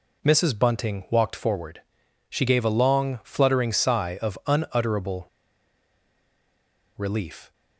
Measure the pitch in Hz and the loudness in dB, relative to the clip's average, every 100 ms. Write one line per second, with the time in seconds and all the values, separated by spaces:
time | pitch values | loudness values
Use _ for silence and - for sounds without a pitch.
0 | _ _ 143 151 165 107 120 117 113 101 | _ _ 2 2 2 2 0 2 -4 -4
1 | - 117 110 - 120 95 80 - _ _ | 0 2 2 0 -2 -2 -6 -14 _ _
2 | _ _ _ - 123 123 110 110 131 139 | _ _ _ -4 2 2 2 2 2 2
3 | 135 123 - - 135 131 120 110 - 117 | -2 -8 -8 2 2 4 0 0 0 0
4 | 90 90 110 95 - 147 160 123 113 104 | -2 -4 -4 -4 -2 0 0 -2 0 -2
5 | 95 92 - _ _ _ _ _ _ _ | -2 -6 -10 _ _ _ _ _ _ _
6 | _ _ _ _ _ _ _ _ _ - | _ _ _ _ _ _ _ _ _ -8
7 | 101 107 87 - - _ _ | -4 -4 -6 -12 -20 _ _